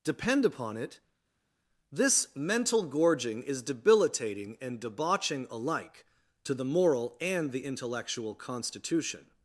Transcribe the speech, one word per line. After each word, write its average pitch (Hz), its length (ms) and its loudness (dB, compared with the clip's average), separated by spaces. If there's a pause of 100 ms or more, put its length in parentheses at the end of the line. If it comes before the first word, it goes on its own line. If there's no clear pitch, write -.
Depend 240 420 2
upon 113 320 -2
it, 139 220 -8 (920)
this 240 460 2
mental 220 480 2
gorging 131 580 2
is 135 180 -4
debilitating 117 1000 2
and 123 180 -8
debauching 139 720 -2
alike 127 540 -6 (400)
to 139 100 -2
the 127 100 -4
moral 135 560 2
and 170 300 -2
the 127 160 -6
intellectual 120 680 -6
constitution. 120 960 -4 (160)